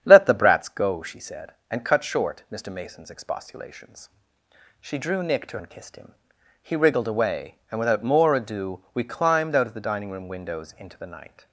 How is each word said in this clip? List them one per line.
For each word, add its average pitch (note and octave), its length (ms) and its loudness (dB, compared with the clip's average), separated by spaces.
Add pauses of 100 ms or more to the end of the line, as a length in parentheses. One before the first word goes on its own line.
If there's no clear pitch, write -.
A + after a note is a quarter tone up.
"Let F#3+ 220 10
the - 80 4
brats G2 340 4
go," F#2 360 -2
she - 160 -14
said, - 320 -14 (180)
and A#2+ 160 -8
cut D3 180 2
short F#2+ 460 -4
Mister - 220 -12
Mason's E2 400 -14
expostulations. - 960 -14 (720)
She - 180 -8
drew F3 240 -4
Nick D#3+ 280 -2
to A2 100 -10
and - 140 -12
kissed - 240 -18
him. - 200 -20 (500)
He E3 100 -6
wriggled C#3+ 320 4
away, F#2+ 480 -2 (160)
and A2+ 80 -4
without A2+ 240 2
more D3+ 320 4
ado G#2 460 -4 (120)
we A#2+ 120 -2
climbed D#3+ 500 0
out B2 140 2
of A2 60 -16
the A2 120 -10
dining G#2 240 -4
room F#2 160 -8
windows F2 520 -8
into F#2+ 200 -16
the F#2+ 80 -12
night. - 460 -20